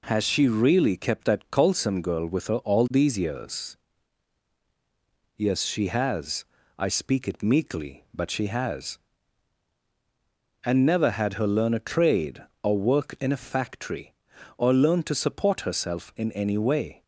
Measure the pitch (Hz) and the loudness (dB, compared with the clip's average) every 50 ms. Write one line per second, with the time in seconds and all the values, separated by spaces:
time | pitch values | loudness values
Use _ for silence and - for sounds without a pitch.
0 | - - 113 107 107 - - 147 147 127 110 107 117 135 175 185 156 113 92 - | -4 0 -2 0 0 0 2 2 4 4 4 4 4 4 6 4 4 2 0 0
1 | - - 110 - _ - 107 98 _ _ - 143 147 185 185 - - 107 98 92 | -2 -2 -2 0 _ 0 0 0 _ _ 2 4 4 4 2 0 -2 -2 -2 0
2 | 82 90 85 80 82 85 90 92 - - 107 117 _ 107 101 110 120 123 127 135 | 0 -2 -2 -2 -2 -2 -4 -4 -2 -2 -4 -4 _ 2 2 2 2 2 2 2
3 | 147 147 120 98 87 78 71 64 57 - - - - - - _ _ _ _ _ | 2 2 0 -2 -4 -4 -4 -8 -10 -12 -12 -12 -12 -14 -18 _ _ _ _ _
4 | _ _ _ _ _ _ _ _ _ _ _ _ _ _ _ _ _ _ _ _ | _ _ _ _ _ _ _ _ _ _ _ _ _ _ _ _ _ _ _ _
5 | _ _ _ _ _ _ _ - 107 101 92 - - - - 110 104 90 87 120 | _ _ _ _ _ _ _ -2 -2 0 0 -2 -4 -6 -2 -2 -2 -2 -2 -2
6 | 131 135 107 82 71 - - - - _ _ _ _ _ _ - 98 98 - - | -2 -2 -4 -4 -6 -8 -10 -12 -12 _ _ _ _ _ _ -6 -4 -4 -4 -4
7 | - - 135 131 - 101 - _ - 104 123 160 156 _ - 82 76 69 65 - | -2 -2 -2 -2 -2 -6 -6 _ 0 2 2 2 0 _ -8 -8 -8 -10 -14 -18
8 | _ _ - - 85 - - - 107 98 104 123 131 113 76 67 65 - - _ | _ _ -8 -8 -6 -6 -4 -4 -4 -4 -4 -4 -4 -4 -6 -8 -10 -12 -14 _
9 | _ _ _ _ _ _ _ _ _ _ _ _ _ _ _ _ _ _ _ _ | _ _ _ _ _ _ _ _ _ _ _ _ _ _ _ _ _ _ _ _
10 | _ _ _ _ _ _ _ _ _ _ _ _ - 123 131 131 131 147 175 180 | _ _ _ _ _ _ _ _ _ _ _ _ -2 2 4 4 4 4 4 4
11 | 160 120 101 110 107 104 - - 110 101 101 107 113 117 113 110 _ - - 165 | 2 2 2 0 -2 -2 0 -2 0 0 2 2 2 0 0 -2 _ -4 0 2
12 | 170 165 123 92 78 71 64 - - _ _ _ - 104 104 101 98 113 135 147 | 4 4 4 2 0 -4 -8 -14 -20 _ _ _ -2 0 0 2 2 2 2 2
13 | 139 - - _ 135 131 143 131 - - - 131 127 - - _ - - 85 73 | 0 -4 -10 _ -2 -2 -2 -4 -6 -6 -4 -4 -4 -4 -10 _ -8 -8 -8 -8
14 | - - _ _ _ _ _ - - - - - 120 123 131 131 135 156 175 180 | -10 -14 _ _ _ _ _ -20 -20 -20 -4 0 2 4 4 6 4 4 4 2
15 | 160 - 147 - - 143 - - - 202 190 - - 95 87 - - 90 87 85 | 0 -2 -4 -2 -2 -4 -4 0 0 0 0 0 -4 -4 -4 -4 -4 -4 -4 -6
16 | - - _ - 113 110 - 101 101 104 101 104 107 123 147 151 101 73 - _ | -6 -12 _ -6 -6 -4 -2 -2 -2 0 0 0 2 0 0 0 -2 -6 -10 _
17 | _ | _